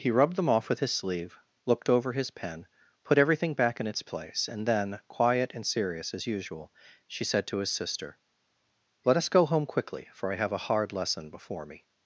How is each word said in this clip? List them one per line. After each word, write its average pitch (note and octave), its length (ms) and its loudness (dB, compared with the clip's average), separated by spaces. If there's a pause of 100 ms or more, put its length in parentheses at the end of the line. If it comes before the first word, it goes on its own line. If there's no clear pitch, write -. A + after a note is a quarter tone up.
He - 80 2
rubbed C#3 260 4
them F3 140 0
off A2 180 4
with B2 120 0
his C3 120 0
sleeve, F2+ 460 -4 (300)
looked A#2+ 200 2
over B2 260 2
his C3 180 -4
pen, E2+ 340 -10 (380)
put C#3+ 160 6
everything D#3 340 4
back A#2+ 260 2
in A#2 60 -2
its G#2+ 160 -4
place, - 460 -8
and G#2+ 200 -4
then, G2+ 400 0
quiet B2 460 2
and A#2 100 -8
serious F2+ 480 -2
as F#2+ 140 -8
usual, F#2 460 -6 (360)
she - 160 -8
said G2+ 220 0
to - 120 -4
his G2 120 -2
sister, - 480 -8 (880)
"Let B2+ 100 6
us E3 140 0
go F3+ 160 6
home D3+ 220 2
quickly, - 440 -4
for F#2+ 220 -4
I F#2 40 -2
have G2+ 140 0
a G2 180 -4
hard G#2+ 220 2
lesson F2+ 380 -4
before D#2 380 -10
me." D2 180 -16 (200)